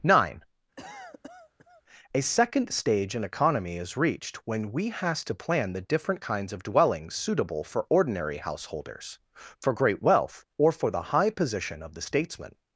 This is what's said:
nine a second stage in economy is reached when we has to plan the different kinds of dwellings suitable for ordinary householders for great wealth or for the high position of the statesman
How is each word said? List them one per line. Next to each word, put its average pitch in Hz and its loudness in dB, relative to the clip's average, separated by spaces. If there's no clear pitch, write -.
nine 151 4
a 139 4
second 233 2
stage 101 0
in 113 -2
economy 95 0
is 87 -8
reached 139 -2
when 110 -4
we 190 -4
has 180 -4
to 104 -4
plan 117 -2
the 92 -6
different 156 -2
kinds 101 -4
of 95 -10
dwellings 101 2
suitable 90 -2
for - -2
ordinary 95 2
householders - -10
for 131 2
great 107 2
wealth 127 2
or 156 6
for 127 0
the 87 -4
high 180 4
position 107 -4
of 80 -14
the 82 -10
statesman - -4